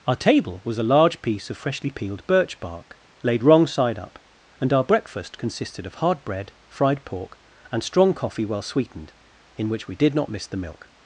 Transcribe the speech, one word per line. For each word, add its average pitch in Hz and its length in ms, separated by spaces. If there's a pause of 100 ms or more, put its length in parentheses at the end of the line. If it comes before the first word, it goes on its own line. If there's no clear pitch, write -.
Our 127 80
table 170 480
was 117 160
a 117 140
large 160 280
piece 107 300
of 104 60
freshly 139 340
peeled 101 340
birch 185 340
bark, 85 380 (240)
laid 120 220
wrong 160 240
side 117 320
up, - 180 (420)
and 135 140
our 131 100
breakfast 175 540
consisted - 480
of 85 100
hard 170 300
bread, 98 280 (140)
fried 139 380
pork, 92 340 (320)
and 113 120
strong 185 320
coffee 113 300
well 104 180
sweetened, 95 500 (440)
in 110 120
which 110 180
we 95 80
did 143 200
not 147 140
miss 104 180
the - 100
milk. 82 340 (140)